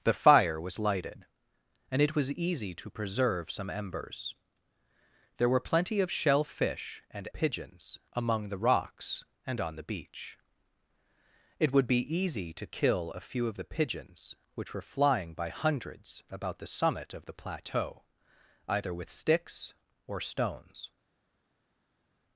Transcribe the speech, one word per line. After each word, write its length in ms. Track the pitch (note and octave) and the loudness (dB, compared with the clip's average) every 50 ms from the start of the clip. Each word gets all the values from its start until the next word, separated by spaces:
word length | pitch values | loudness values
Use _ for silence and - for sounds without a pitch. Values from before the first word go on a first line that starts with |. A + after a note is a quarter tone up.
| _ | _
The 100 | A2+ G#2+ | 2 0
fire 460 | - - D#3 D3 B2+ G2+ E2+ D#2+ D#2+ | 6 8 8 10 10 8 4 0 -2
was 200 | D#2+ F#2 - - | -4 -4 -4 0
lighted, 480 | G#2+ G#2 G2 F#2+ D#2+ D2 - - - _ _ _ _ _ _ _ _ _ _ _ _ _ | 0 0 0 0 -2 -6 -12 -12 -18 _ _ _ _ _ _ _ _ _ _ _ _ _
and 100 | C3 C3+ | 2 2
it 140 | D3 D3+ D#3 | 2 4 2
was 160 | D#3+ C3+ C3 | 0 0 0
easy 420 | C#3+ - E3+ F3+ F3+ C3+ A2 F#2+ F2 | -2 -2 -2 -2 0 -2 -2 -4 -6
to 160 | - - G#2+ | -8 -10 -10
preserve 600 | _ - G#2+ G2 F#2+ B2 C3 A#2 F#2+ F2 E2 - | _ -4 -4 -2 0 2 2 2 2 0 -2 -4
some 180 | - - G2 G2 | -4 -4 -4 -4
embers. 640 | D#2+ G#2 G#2 F#2+ E2 E2 - - - - - - - _ _ _ _ _ _ _ _ _ _ _ _ _ _ _ _ _ _ _ _ | -4 -4 -4 -4 -6 -6 -8 -8 -10 -8 -8 -10 -10 _ _ _ _ _ _ _ _ _ _ _ _ _ _ _ _ _ _ _ _
There 120 | - A#2+ B2 | 0 2 4
were 100 | C3 B2+ | 4 2
plenty 400 | - - - E3 F3+ - A3 G3+ | 2 2 2 2 2 2 0 0
of 120 | F#3+ F3 | 0 0
shell 320 | - - - D3+ C#3 C#3+ D3+ | -2 0 2 4 4 4 2
fish 600 | - - - C3+ F#2 - - - - - - _ _ | 0 -2 0 0 0 0 -4 -8 -12 -14 -16 _ _
and 180 | - G#2 F#2 | -10 -8 -8
pigeons 720 | - - - D#3 D3 - F2 D2 C#2 - - - - - - _ _ | -8 -2 0 0 0 0 -2 -8 -10 -10 -6 -6 -6 -6 -8 _ _
among 380 | _ B2 A#2+ A#2 A2+ A2 G#2+ G2+ | _ -2 0 2 0 0 0 -4
the 80 | F#2+ | -4
rocks 680 | F#2 G#2 A#2+ B2+ F2+ - - _ - - - - - - _ _ _ _ | 0 4 4 4 4 2 -2 _ -10 -8 -8 -8 -8 -10 _ _ _ _
and 160 | C3 B2+ A2 | -6 -4 -2
on 140 | F#2 E2 D#2+ | -2 -4 -4
the 140 | D2+ D#2 - | -8 -6 -6
beach. 480 | A2 F2+ - _ - - - - - _ _ _ _ _ _ _ _ _ _ _ _ _ _ _ _ _ _ _ _ _ _ _ _ | -6 -6 -6 _ -14 -14 -14 -14 -16 _ _ _ _ _ _ _ _ _ _ _ _ _ _ _ _ _ _ _ _ _ _ _ _
It 140 | _ E3 C3 | _ 2 6
would 160 | C3 C#3 B2+ | 6 4 6
be 280 | A#2 B2+ A#2+ - - D#3+ | 6 4 4 4 2 0
easy 360 | F3+ F#3+ F3+ D3 G#2+ F2+ E2 E2 | 0 0 0 0 -2 -4 -4 -6
to 140 | - G#2 | -8 -10
kill 440 | - - - - C3 A2 F#2 E2+ E2+ | -10 -2 2 4 4 4 2 0 -4
a 100 | - - | -6 -10
few 260 | - - - B2 A#2+ | -12 -6 -4 -2 -2
of 100 | A#2 G2+ | -2 -2
the 80 | - - | -6 -8
pigeons 720 | _ - - D#3 C3 - D#2 C2 - - - - - - _ _ _ _ | _ -2 -2 0 0 -2 -8 -8 -10 -8 -6 -6 -6 -8 _ _ _ _
which 200 | - G#2 - - | -8 -8 -6 -6
were 80 | G2+ | -8
flying 520 | - - - C3+ C#3 C#3+ C3 G#2 F2 E2 D#2+ | -8 -8 0 4 4 4 4 2 0 -6 -6
by 160 | E2 E2+ E2+ | -4 -6 -4
hundreds 760 | - - - D#3 D3+ B2+ - - - - - - - - - _ | -4 0 0 2 2 0 -4 -8 -12 -12 -8 -8 -8 -8 -8 _
about 280 | G2 G2 G2+ F#2+ E2+ - | -10 -6 -4 -6 -6 -4
the 80 | - | -4
summit 480 | E2+ - - E3+ E3 B2 E2 C#2+ _ - | -2 0 2 2 2 0 -2 -8 _ -10
of 120 | E2 - | -12 -10
the 60 | - | -12
plateau, 680 | - - - G2 E2 D2+ _ - - B2 F#2+ C#2+ - - _ _ _ _ _ _ _ _ _ _ _ _ _ - | -14 -10 -8 -8 -8 -8 _ -2 -2 -2 -2 -2 -8 -14 _ _ _ _ _ _ _ _ _ _ _ _ _ -2
either 240 | G2+ G#2 - F#2+ | -2 -2 0 -2
with 180 | F2 F2 E2+ - | -4 -4 -4 -4
sticks 640 | - - - - D#3 F3 _ - - - - - - _ _ _ _ _ _ - | -4 0 4 4 2 2 _ -4 -4 -4 -4 -6 -8 _ _ _ _ _ _ -8
or 120 | G2+ F#2 | -6 -4
stones. 720 | - - - - B2 G2+ F2 - - - _ - - - _ _ _ _ _ _ _ _ _ _ _ _ _ _ _ _ _ _ _ _ _ _ _ _ _ _ _ _ _ | -4 -4 0 0 0 0 -2 -6 -14 -16 _ -14 -14 -14 _ _ _ _ _ _ _ _ _ _ _ _ _ _ _ _ _ _ _ _ _ _ _ _ _ _ _ _ _